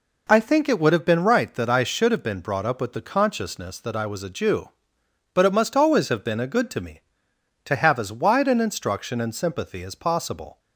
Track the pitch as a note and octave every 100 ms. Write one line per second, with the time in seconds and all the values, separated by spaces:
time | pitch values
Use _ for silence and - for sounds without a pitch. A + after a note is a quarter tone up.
0 | _ _ - A3 A3 D#4 D4 G#3 D#3 E3
1 | E3 E3+ F#3+ A#3 A2+ - A#2 B2 A#2+ -
2 | A#3 G#3 A2+ G2 F2 G2 G#2+ B2+ B2 -
3 | - G3 G#3+ - F#2 - F2+ - A#2 A2
4 | G#2+ G2+ F#2+ F#2 G#3+ B2 - _ _ _
5 | _ _ _ - G3 G3+ - C4+ D#4 C4+
6 | C#3 A2+ - A2 B2+ A#3 B3+ - E2+ D#2
7 | _ _ _ _ _ _ - C3+ D#3+ A#2+
8 | G2 A2 F3 B3+ C#4 A#3+ A3 - - G2+
9 | - A#2+ A#2 - F3 A#2 F#2+ F#2 F2+ -
10 | F3 - - E2 D#2 - _